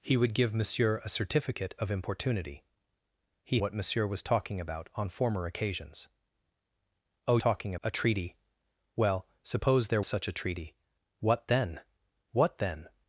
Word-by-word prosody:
He 135 - +3
would 120 -2 +3
give 120 -1 +3
Monsieur 110 0 +3
a - - -2
certificate 115 -2 0
of 110 -2 -2
importunity. 95 - -3 0.8
He - - +1
what 100 0 -1
Monsieur 105 +1 +3
was 100 -1 -1
talking 105 -5 0
about 80 -1 -8
on 105 -4 -3
former 105 -2 -1
occasions. 95 +2 -4 1.2
Oh, 120 -1 +6
talking, 105 -5 +1
a 110 - 0
treaty. 100 -6 +1 0.6
Well, 95 -4 +2 0.2
suppose 130 -4 +3
there 110 -2 +2
such - - +2
a - - -4
treaty, 85 -3 -4 0.4
what 115 +2 +2
then? 120 - +1 0.5
What - - +3
then? 80 0 -4
105 Hz, 140 wpm, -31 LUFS, 95-115 Hz, 1.2 s, Oh